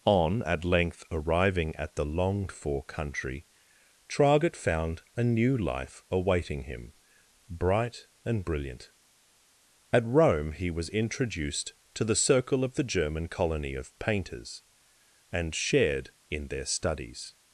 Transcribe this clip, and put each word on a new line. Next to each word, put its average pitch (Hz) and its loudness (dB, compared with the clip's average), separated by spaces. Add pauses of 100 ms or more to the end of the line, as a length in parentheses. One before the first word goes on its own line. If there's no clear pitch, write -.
On 90 4
at 80 -2
length 87 2
arriving 82 2
at 76 -8
the 73 0
longed 92 0
for 71 -4
country, 69 -8 (600)
Traugott 147 4
found 82 -2 (140)
a 120 0
new 120 4
life 67 -4
awaiting 90 0
him, 60 -12 (560)
bright 95 0 (160)
and 110 -2
brilliant. 69 -4 (1000)
At 120 4
Rome 113 4
he 87 -4
was 82 -4
introduced 104 -2 (220)
to - -2
the 107 2
circle 131 2
of 127 -6
the 151 0
German 82 -2
colony 78 -2
of 65 -10
painters 90 -4 (680)
and 82 -2
shared 76 0 (180)
in 73 -6
their 67 -6
studies. 67 -6 (200)